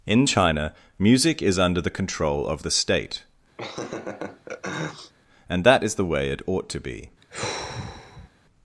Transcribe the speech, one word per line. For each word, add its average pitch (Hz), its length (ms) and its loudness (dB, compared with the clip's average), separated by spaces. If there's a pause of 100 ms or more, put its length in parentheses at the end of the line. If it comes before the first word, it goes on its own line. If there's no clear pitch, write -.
"In 117 180 6
China 78 480 2 (260)
music 127 440 4
is 92 180 2
under 90 220 2
the 90 80 -2
control 73 580 -2
of 78 140 -4
the 80 100 -4
State, - 520 -2 (2250)
and 90 160 0
that 127 180 8
is 107 120 -2
the 98 100 0
way 71 240 0
it 71 160 -4
ought - 240 -2
to - 100 -8
be. - 300 -12 (1500)